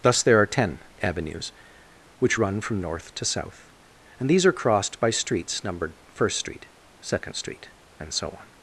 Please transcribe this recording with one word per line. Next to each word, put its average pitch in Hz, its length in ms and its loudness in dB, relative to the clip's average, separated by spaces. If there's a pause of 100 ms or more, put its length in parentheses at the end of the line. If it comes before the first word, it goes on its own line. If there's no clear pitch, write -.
Thus 123 220 4
there 113 160 8
are 104 80 6
ten 98 320 -2 (220)
"Avenues," 82 500 -4 (680)
which 123 200 2
run 104 240 0
from 104 200 -4
north 82 340 -8
to - 100 -8
south, - 420 -6 (520)
and 131 100 -2
these 180 160 6
are 185 80 8
crossed 104 460 2
by 113 120 4
streets - 540 -4
numbered 85 300 -6 (120)
First - 320 -2
Street, - 280 -12 (340)
Second - 340 -6
Street, - 340 -12 (300)
and 76 140 -12
so - 260 -6
on. - 100 -20 (140)